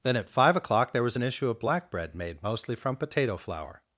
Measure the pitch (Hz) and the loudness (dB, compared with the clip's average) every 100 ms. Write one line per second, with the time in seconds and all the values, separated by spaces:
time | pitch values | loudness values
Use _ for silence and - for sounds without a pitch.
0 | 131 123 98 - 139 180 - 110 127 120 | 0 0 0 6 6 6 2 2 4 0
1 | 120 123 123 - 127 110 143 170 - 92 | 0 0 -2 0 -2 -2 -2 -2 -4 -8
2 | 80 82 85 80 101 113 - 117 131 131 | -6 -6 -8 -6 -6 -6 -6 -6 -4 -4
3 | 147 - 131 92 - 82 76 - _ | -4 -2 -2 -2 -6 -8 -8 -14 _